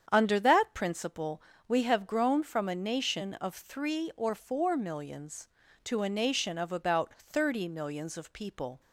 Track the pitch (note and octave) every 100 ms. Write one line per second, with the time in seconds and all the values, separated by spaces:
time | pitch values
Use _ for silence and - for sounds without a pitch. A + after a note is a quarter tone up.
0 | - G#3+ A3 G#3 A#3 F4 A4 - F3+ E3+
1 | E3+ - D#3 D#3 - - - B3 A#3+ A3+
2 | G3 A3 A#3+ C#4+ D#4 A#3 G3 F3+ G3+ B3+
3 | B3+ E3 F3 - F#3 - - C4+ D4 D#4
4 | D#4+ - A3 G#3+ - C4 F4+ D#4+ F#3+ D3+
5 | C#3+ C#3+ D3+ - - _ _ _ - A3+
6 | G3 G3+ B3 C4 G3+ E3 E3+ F3 F3+ E3
7 | - - - D4+ D4+ A#3 F3 D#3+ D3 D3
8 | D#3+ E3+ D#3 - G#3 - C3 C3+ _